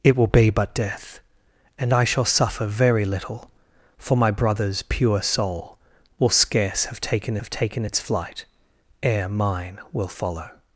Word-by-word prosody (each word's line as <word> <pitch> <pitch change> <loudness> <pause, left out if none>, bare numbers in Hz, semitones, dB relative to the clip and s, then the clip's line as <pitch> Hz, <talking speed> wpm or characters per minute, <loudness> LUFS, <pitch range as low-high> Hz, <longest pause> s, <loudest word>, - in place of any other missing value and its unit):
It 135 -2 +7
will 120 -3 +4
be 110 +2 +6
but 105 -2 -1
death, - - -6 0.6
and 125 0 -1
I 125 -1 +5
shall 125 +2 +1
suffer 110 +1 +2
very 115 0 +3
little, 95 -1 -7 0.5
for 130 - 0
my 115 -3 +4
brother's 105 -3 -1
pure 105 -3 0
soul 90 -5 -2 0.4
will - - +4
scarce - - +3
have - - -12
taken 110 0 -3
have 105 +2 -8
taken 115 0 -3
its 105 - -1
flight, - - -5 0.6
ere 105 -5 0
mine 100 -2 -4
will 100 -4 -4
follow!" 85 -3 -7
105 Hz, 155 wpm, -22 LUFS, 100-115 Hz, 0.6 s, It